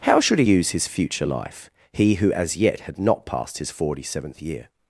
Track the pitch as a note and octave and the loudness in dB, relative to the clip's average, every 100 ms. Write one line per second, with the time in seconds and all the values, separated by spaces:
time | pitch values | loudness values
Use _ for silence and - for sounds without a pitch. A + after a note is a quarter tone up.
0 | - - - G3 A2+ F#2 E2+ E2+ - - | 4 4 4 4 6 4 2 -2 -4 -2
1 | E2 - D2+ B1+ - - - _ _ - | -2 -2 -4 -4 -8 -16 -20 _ _ 2
2 | G#2+ F#2+ G2+ - F2 E2 G#2 - - D#2+ | 2 4 2 2 -2 2 0 0 -12 -2
3 | G2+ G2 - B1 A#1 - D2+ - D2+ C#2+ | 0 0 -2 -6 -6 -8 -10 -4 -4 -4
4 | C2 D#2+ D2 - D#2 C2+ - _ | -8 -8 -10 -10 -8 -8 -12 _